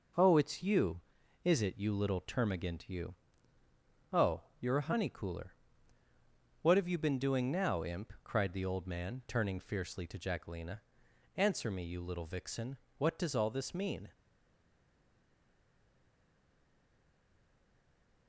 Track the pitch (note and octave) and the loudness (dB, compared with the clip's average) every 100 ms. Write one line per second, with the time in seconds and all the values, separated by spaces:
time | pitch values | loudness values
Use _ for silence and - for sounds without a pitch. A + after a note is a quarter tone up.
0 | _ - F#3 D#3+ C#3 - F#3 G3+ F#2+ E2+ | _ 6 8 8 4 -2 2 4 2 0
1 | - _ _ _ F3+ C#3+ G2+ - G#2 G2+ | -12 _ _ _ 2 4 2 0 0 2
2 | G2+ F#2 - - A2 F2+ F2+ E2 - F2+ | 2 0 -2 0 0 0 -2 -4 -6 -6
3 | E2+ F2+ _ _ _ _ _ _ _ _ | -6 -10 _ _ _ _ _ _ _ _
4 | _ F3+ G#2+ E2 - _ B2 C#3 D3 A#3 | _ 2 4 2 -8 _ 0 0 0 -2
5 | F#3 - G2 E2+ F2+ - - _ - - | -2 -4 -6 -6 -8 -18 -20 _ -20 -20
6 | _ _ _ _ _ _ D#3+ F#3+ F3+ E3+ | _ _ _ _ _ _ 4 4 2 0
7 | D3+ C3 C3+ C3 B2 F3 F3+ F2+ E2+ F2 | 0 0 0 0 0 0 0 0 -2 -4
8 | G#2+ - - A2+ G2 F#2 F#2 F#2 F2+ F2 | -8 -14 -2 0 0 0 -2 -2 -2 -4
9 | F2 B2+ - A#2+ G#2 F#2 - G2+ F2 - | -4 -6 -4 0 0 -2 -4 -4 -4 -8
10 | F2 F#2+ F#2 E2+ - E2 E2 G#2 _ _ | -8 -6 -4 -4 -6 -8 -8 -10 _ _
11 | - _ _ - G3+ - A2+ F#2+ E2+ F2 | -20 _ _ 0 0 0 -4 -4 -4 -6
12 | F2 F2 E2 F2+ - - A#2 C#3 _ _ | -4 -6 -4 -8 -6 -8 -8 -10 _ _
13 | D#3 - D#3+ C3+ A2 B2+ - F3 G3 F2 | -2 -2 -2 0 0 -2 -6 -6 -4 -6
14 | G2 _ _ _ _ _ _ _ _ _ | -10 _ _ _ _ _ _ _ _ _
15 | _ _ _ _ _ _ _ _ _ _ | _ _ _ _ _ _ _ _ _ _
16 | _ _ _ _ _ _ _ _ _ _ | _ _ _ _ _ _ _ _ _ _
17 | _ _ _ _ _ _ _ _ _ _ | _ _ _ _ _ _ _ _ _ _
18 | _ _ | _ _